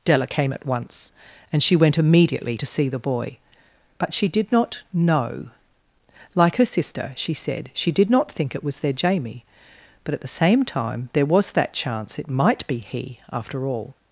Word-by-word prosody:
Della 140 Hz, -7 st, +3 dB
came 140 Hz, -2 st, -1 dB
at -, -, -12 dB
once, 125 Hz, -3 st, -5 dB, 0.4 s
and 150 Hz, -, +2 dB
she 180 Hz, -, +6 dB
went 160 Hz, -2 st, +5 dB
immediately 160 Hz, -7 st, +4 dB
to 115 Hz, -, -5 dB
see 145 Hz, 0 st, 0 dB
the 130 Hz, 0 st, -4 dB
boy; 125 Hz, -1 st, -4 dB, 0.6 s
but -, -, -2 dB
she 205 Hz, -, +3 dB
did 215 Hz, +2 st, -1 dB
not 235 Hz, 0 st, +1 dB
"know." 165 Hz, -7 st, 0 dB, 0.8 s
Like 170 Hz, -1 st, +4 dB
her 250 Hz, 0 st, +5 dB
sister, 170 Hz, -, -4 dB
she 160 Hz, -, -2 dB
said 145 Hz, -1 st, -6 dB
she 170 Hz, -, 0 dB
did 200 Hz, +6 st, +3 dB
not 260 Hz, +4 st, +4 dB
think 145 Hz, -6 st, -4 dB
it -, -, -6 dB
was 145 Hz, -1 st, -5 dB
their 145 Hz, -2 st, 0 dB
Jamie, 130 Hz, -, -1 dB, 0.6 s
but -, -, -4 dB
at -, -, -5 dB
the -, -, -10 dB
same 195 Hz, -, +4 dB
time 120 Hz, -, -5 dB
there 145 Hz, -2 st, +3 dB
was 190 Hz, +6 st, +3 dB
that -, -, 0 dB
chance 110 Hz, -5 st, -4 dB
it -, -, -8 dB
might 135 Hz, 0 st, +2 dB
be 135 Hz, -5 st, -3 dB
he, 115 Hz, +3 st, -9 dB
after 130 Hz, +3 st, -6 dB
all. 125 Hz, -1 st, -6 dB
145 Hz, 190 wpm, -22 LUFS, 130-170 Hz, 0.8 s, she